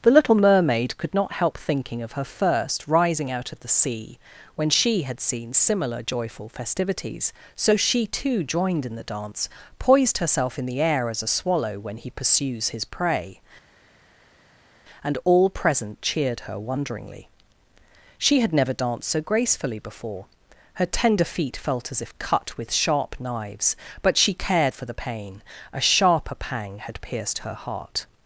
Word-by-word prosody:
The 235 - +7
little 285 -5 +7
mermaid 180 - +3
could 165 - -7
not 200 0 -1
help 170 -3 -2
thinking 135 -5 -4
of 115 0 -10
her 140 - -5
first 175 +3 -1
rising 160 -2 +1
out 125 -1 -6
of - - -15
the 120 - -18
sea, 115 -3 +2 0.4
when 155 0 -2
she 215 +2 +3
had 130 -1 -8
seen 120 -1 +1
similar 140 - +4
joyful 115 -2 -7
festivities, 185 +12 -3 0.2
so 215 - +7
she 230 +2 +1
too 240 -2 -2
joined 165 -1 -2
in 115 - -10
the 115 - -11
dance, 105 -1 -5 0.3
poised 260 -1 +4
herself 135 -7 +2
in 130 - -5
the 125 +3 -4
air 150 -7 +1
as 115 -1 -2
a 110 - -10
swallow 145 - +3
when 100 +1 -10
he 125 - -12
pursues 125 -3 +3
his 115 -2 -5
prey, 165 - -4 1.6
and 145 -2 -3
all 180 +2 +5
present 130 - -1
cheered 130 -7 -2
her - - -10
wonderingly. 130 +7 -8 0.9
She 285 -2 +4
had 225 -9 -1
never 130 -3 +2
danced 120 -2 0
so 155 - +2
gracefully 155 - 0
before. 105 -2 -12 0.5
Her 180 - -1
tender 210 0 +2
feet 155 -7 -5
felt 130 -5 -5
as - - 0
if - - -13
cut - - -3
with 115 -1 -9
sharp 150 -3 0
knives, 110 -5 -1 0.2
but - - +2
she 200 - +6
cared 170 -7 0
for 130 - -12
the 120 - -10
pain; 105 -5 -10 0.3
a 135 - -7
sharper 175 +2 +4
pang 105 -7 -9
had 105 - -12
pierced - - -4
her - - -10
heart. - - -7
135 Hz, 165 wpm, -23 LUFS, 115-180 Hz, 1.6 s, The